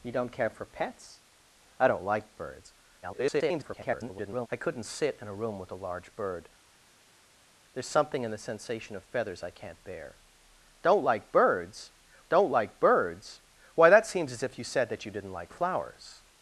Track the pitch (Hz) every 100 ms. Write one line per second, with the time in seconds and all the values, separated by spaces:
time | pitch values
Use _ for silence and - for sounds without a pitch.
0 | 123 123 123 127 110 - 101 - 196 -
1 | - - _ _ _ _ _ - 127 98
2 | 95 107 - - 76 67 - _ _ _
3 | 90 98 - 147 151 156 - 101 117 120
4 | 117 95 101 120 120 120 175 123 107 -
5 | 113 - 104 98 113 101 92 95 95 90
6 | - - 101 87 - _ _ _ _ _
7 | _ _ _ _ _ _ _ 131 - 156
8 | 151 143 117 107 - 107 - 113 - 98
9 | - 127 104 87 87 - 101 82 - 87
10 | 73 - _ _ _ _ _ _ 160 196
11 | 131 110 - 175 240 101 87 - - _
12 | _ - _ 165 185 127 107 - 175 226
13 | 92 87 - - _ _ - - 165 208
14 | 220 185 147 123 131 - 117 143 120 110
15 | 107 101 95 92 87 - 175 156 67 -
16 | - - _ _